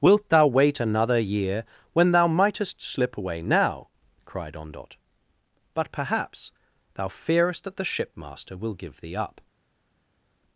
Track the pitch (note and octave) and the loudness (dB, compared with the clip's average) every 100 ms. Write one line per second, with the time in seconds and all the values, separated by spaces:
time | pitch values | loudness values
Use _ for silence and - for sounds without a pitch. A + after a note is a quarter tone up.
0 | D3+ G3+ _ D#3+ D3+ B2 D3 C#3+ A2+ A2 | 6 4 _ 4 6 4 2 2 0 2
1 | A2+ A#2+ G2+ G2+ F#2+ G2+ - - _ D#3+ | 2 2 0 -2 -2 -4 -8 -20 _ 2
2 | F3+ F3 E3+ E3 G3+ - G3+ - - - | 4 6 4 4 2 0 -8 -8 -8 -2
3 | B2+ - F#2 E2 F2 F3+ D#3+ C#2 - _ | -2 -2 -6 -4 0 2 2 -2 -14 _
4 | _ _ - F#2+ D#2 D2+ D#2 D2 G1+ - | _ _ -12 -10 -8 -10 -12 -14 -16 -20
5 | _ _ _ _ _ _ _ - D3+ - | _ _ _ _ _ _ _ -6 -6 -6
6 | C3+ A3 - - - _ _ _ _ - | -4 -4 -4 -12 -18 _ _ _ _ -8
7 | G2 - - E3 F3 F3 - - - - | -8 -6 0 2 2 -2 -12 -8 -6 -4
8 | G#2+ - D2+ C#2 - F#2 A2+ F#2+ D#2+ C#2+ | -6 -8 -12 -12 -12 -8 -8 -8 -12 -12
9 | E2 F#2 G#2 - _ _ _ _ _ _ | -10 -6 -8 -10 _ _ _ _ _ _
10 | _ _ _ _ _ | _ _ _ _ _